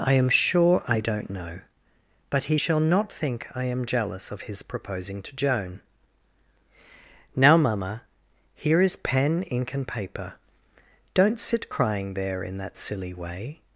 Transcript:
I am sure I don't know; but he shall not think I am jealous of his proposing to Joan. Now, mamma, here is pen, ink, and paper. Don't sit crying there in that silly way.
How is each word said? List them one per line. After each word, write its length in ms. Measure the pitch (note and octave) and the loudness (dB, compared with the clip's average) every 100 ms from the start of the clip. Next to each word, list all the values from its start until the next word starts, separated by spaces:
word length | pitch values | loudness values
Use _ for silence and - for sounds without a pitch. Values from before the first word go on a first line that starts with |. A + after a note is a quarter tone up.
I 100 | C3+ | 4
am 160 | C3+ B2+ | 2 4
sure 520 | - - F3 E3+ F#3 - | 2 2 4 4 4 2
I 120 | A2+ | 0
don't 300 | G#2+ G#2+ - | 0 -4 -4
know; 300 | F#2+ E2+ F2 - _ _ _ _ _ _ | -6 -6 -10 -14 _ _ _ _ _ _
but 140 | C#3 | -4
he 120 | - | 0
shall 240 | D#3 - D#3 | -2 2 2
not 320 | D#3 F3+ G#3 | 4 2 0
think 360 | - C#3+ A#2+ - | -4 -4 -4 -6
I 120 | B2+ | -4
am 200 | B2+ B2 | -2 -2
jealous 460 | B2 B2 G2+ F#2+ - | 0 0 -2 -4 -8
of 120 | G#2 | -8
his 200 | - G2 | -8 -10
proposing 640 | - A2 - F#2+ F#2 G2+ | -6 -8 -6 -6 -4 -8
to 100 | - | -10
Joan. 480 | C3+ C#3 A#2+ F#2 F#2 _ _ _ _ _ _ _ _ _ _ - - - - _ - | -2 0 0 -2 -10 _ _ _ _ _ _ _ _ _ _ -20 -20 -20 -20 _ 4
Now, 220 | C#3 E3 | 8 8
mamma, 460 | C3+ G#2 F#2+ A2+ _ _ _ _ _ | 6 2 -2 -6 _ _ _ _ _
here 260 | _ D3+ E3 | _ 2 4
is 160 | F#3+ - | 2 0
pen, 460 | - C3 C#3+ E3 | -2 0 2 0
ink, 300 | F#3 B2 B2+ | -2 -4 -2
and 140 | C3+ C3 | -4 -6
paper. 460 | A#2 F#2+ - F2+ - _ _ _ - _ _ _ - | -6 -6 -8 -12 -14 _ _ _ -20 _ _ _ 2
Don't 240 | G3+ - | 4 2
sit 280 | - A3+ - | 0 -2 -2
crying 460 | - A#2 G#2 G2 | 0 2 2 -2
there 300 | F#2+ F#2+ F#2 | -2 -2 -2
in 140 | F#2 F#2+ | -4 -6
that 200 | F#2+ - | -6 -4
silly 380 | - G2+ F#2 | -4 -4 -6
way. 480 | F2+ F2 F2 A#2 D#3+ _ | -8 -8 -8 -10 -12 _